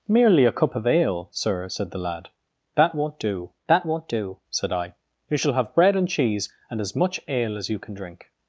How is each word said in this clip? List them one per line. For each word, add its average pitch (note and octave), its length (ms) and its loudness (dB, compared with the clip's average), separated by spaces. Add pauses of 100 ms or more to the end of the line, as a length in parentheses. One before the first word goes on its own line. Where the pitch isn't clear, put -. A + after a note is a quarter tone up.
"Merely G#3 380 6
a A#2 60 6
cup - 240 0
of A2+ 120 -2
ale, A#2 440 0
sir," F#2+ 380 -4
said F#2+ 220 -6
the F#2 80 -8
lad. F2 300 -8 (440)
"That D#3+ 220 4
won't D3+ 240 -4
do F#2+ 320 -4 (140)
that E3+ 200 2
won't D#3+ 220 -4
do," G2+ 300 -4 (100)
said - 220 -4
I; F2 240 -4 (340)
"you D3+ 60 0
shall C3+ 200 -2
have B2 200 -2
bread F#3+ 220 4
and F#3 100 0
cheese A2 420 0 (200)
and A2+ 100 -6
as G2+ 160 -4
much F3 320 -2
ale A#2 300 -2
as G2+ 140 -8
you G#2+ 80 -2
can G#2 160 -12
drink. F2+ 320 -12 (220)